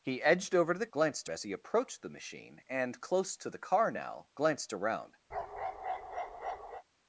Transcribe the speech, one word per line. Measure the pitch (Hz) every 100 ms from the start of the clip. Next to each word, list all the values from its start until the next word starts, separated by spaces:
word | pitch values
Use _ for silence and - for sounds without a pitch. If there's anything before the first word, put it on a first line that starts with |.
He | - 127
edged | 151 180 -
over | 180 165
to | 175
the | 226
glanced | 135 156 - -
as | 82
he | 107
approached | 92 - - - -
the | 90
machine, | 73 - 139 117 - -
and, | 131 127 120
close | - 185 190 -
to | -
the | -
car | - 190 214
now, | 98 65 - -
glanced | - 156 147 -
around. | 98 104 92 - _ _ - - - - - - - - - - - - - - - _ _